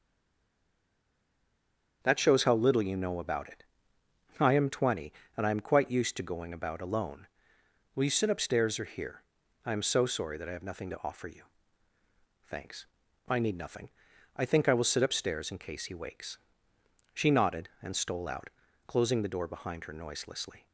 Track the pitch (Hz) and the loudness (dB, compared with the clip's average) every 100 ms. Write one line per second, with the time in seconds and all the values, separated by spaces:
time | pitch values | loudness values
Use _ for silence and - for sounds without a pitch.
0 | _ _ _ _ _ _ _ _ _ _ | _ _ _ _ _ _ _ _ _ _
1 | _ _ _ _ _ _ _ _ _ _ | _ _ _ _ _ _ _ _ _ _
2 | 127 143 - 135 135 113 123 120 98 95 | 2 4 6 6 6 6 6 4 2 -2
3 | 92 87 82 73 - - - _ _ _ | -2 -4 -4 -4 -6 -18 -20 _ _ _
4 | _ _ _ - 139 143 139 - 131 98 | _ _ _ 0 4 4 2 0 0 0
5 | 73 - - - 107 107 - 143 135 123 | -6 -16 -12 -2 0 0 4 4 4 0
6 | 117 - 90 85 85 85 82 80 92 107 | 0 -4 -6 -6 -8 -6 -8 -6 -4 -2
7 | 85 73 - _ _ _ _ _ _ - | -4 -8 -20 _ _ _ _ _ _ -2
8 | 139 - 214 202 - 120 110 104 110 - | 0 0 0 0 2 2 2 -2 -8 -8
9 | 67 - _ _ _ _ 123 104 - 131 | -10 -12 _ _ _ _ -6 -2 2 2
10 | 123 - 82 78 82 90 95 - 92 85 | 2 0 -6 -6 -8 -8 -8 -8 -8 -6
11 | 76 - 85 80 - _ _ _ _ _ | -8 -8 -14 -14 -20 _ _ _ _ _
12 | _ _ _ _ _ 73 - - - _ | _ _ _ _ _ -10 -10 -18 -18 _
13 | _ _ - 127 113 87 76 - - _ | _ _ -2 0 0 -2 -10 -12 -18 _
14 | _ - _ - 127 156 147 123 120 127 | _ -20 _ -6 4 4 6 4 4 2
15 | 131 - 98 78 76 92 - 76 - 87 | 2 0 -2 -4 -6 -10 -10 -10 -10 -8
16 | 76 - - - _ _ _ _ _ _ | -10 -10 -16 -16 _ _ _ _ _ _
17 | _ - 151 139 95 85 85 _ 95 95 | _ 0 4 6 4 0 -10 _ -8 -6
18 | - 87 85 65 - _ _ _ - 123 | -4 -4 -4 -8 -10 _ _ _ -2 2
19 | 117 123 101 92 85 92 92 85 80 78 | 4 2 0 -2 -4 -6 -8 -8 -10 -10
20 | 82 76 - - - - _ | -10 -10 -12 -10 -12 -14 _